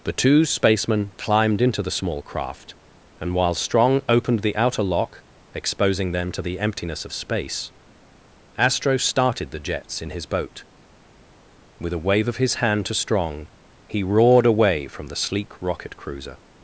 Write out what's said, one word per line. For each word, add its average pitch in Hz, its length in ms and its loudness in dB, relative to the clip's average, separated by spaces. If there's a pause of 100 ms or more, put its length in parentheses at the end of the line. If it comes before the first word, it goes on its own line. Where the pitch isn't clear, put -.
The 95 100 -4
two 147 320 4
spacemen 107 720 2
climbed 107 420 2
into 120 220 2
the 82 80 -4
small 80 320 -4
craft, - 500 -8 (460)
and 87 160 -4
while 87 180 4
Strong 127 540 2
opened 120 320 2
the 104 160 -2
outer 117 260 0
lock, 95 420 -2 (300)
exposing 98 580 0
them 87 200 -2
to 87 100 -6
the 87 160 -6
emptiness 87 460 -4
of 80 80 -12
space, - 600 -6 (840)
Astro 131 380 2
started 127 560 0
the 80 80 -8
jets 78 420 -6
in 80 100 -8
his 82 140 -8
boat. 85 380 -4 (1160)
With 85 100 -4
a 85 160 -4
wave 104 220 2
of - 80 -6
his 127 180 0
hand 107 300 0
to 110 80 -6
Strong, 80 540 -2 (400)
he 104 140 -4
roared 117 440 6
away 101 420 4
from 69 220 -12
the 73 80 -8
sleek - 420 -4
rocket - 380 -6
cruiser. 69 400 -12 (260)